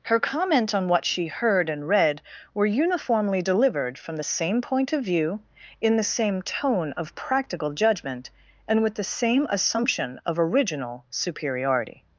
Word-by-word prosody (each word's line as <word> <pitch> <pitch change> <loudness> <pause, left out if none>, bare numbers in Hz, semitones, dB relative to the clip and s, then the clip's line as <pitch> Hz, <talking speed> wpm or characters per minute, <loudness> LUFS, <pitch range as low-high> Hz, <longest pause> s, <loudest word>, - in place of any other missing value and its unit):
Her 230 0 +3
comment 285 - +1
on 190 -2 0
what 175 -1 +2
she 175 -2 0
heard 185 -1 +1
and 150 -1 -5
read 160 -7 +3 0.3
were 205 0 +3
uniformly 220 - +1
delivered 185 - +1
from 165 - -9
the 150 - -5
same 180 +10 0
point 265 +3 -1
of 285 -4 0
view, 175 +1 -1 0.4
in 225 0 +4
the 220 - +2
same 205 -3 0
tone 185 - -1
of 165 +1 -7
practical 180 - -2
judgment, 145 - 0 0.4
and 220 0 +3
with 220 -1 +1
the 210 -3 -4
same 245 +7 +1
assumption 200 - +1
of 170 -1 -2
original 150 - 0
superiority. 130 -5 -2
195 Hz, 160 wpm, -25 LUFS, 155-230 Hz, 0.4 s, in